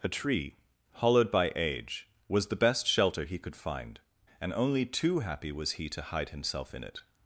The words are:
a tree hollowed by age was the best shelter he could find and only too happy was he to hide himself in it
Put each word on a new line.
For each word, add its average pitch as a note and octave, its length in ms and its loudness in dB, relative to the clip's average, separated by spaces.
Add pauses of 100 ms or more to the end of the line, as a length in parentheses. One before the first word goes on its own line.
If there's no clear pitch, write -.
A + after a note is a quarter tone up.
a G2 60 -2
tree F#2 460 -2 (380)
hollowed A#2+ 380 6
by F2+ 240 4
age C#2 520 -4 (200)
was G2 200 2
the - 80 0
best A#2 320 4
shelter F2+ 380 2
he F2 120 -6
could - 180 -10
find B1+ 440 -8 (400)
and F2 140 -4
only C3 320 2
too E3 340 0
happy D#2 320 -4
was D2+ 220 -4
he D#2 160 -6
to - 120 -8
hide D2 280 -4
himself C#2 440 -6
in B1+ 100 -10
it - 180 -12 (240)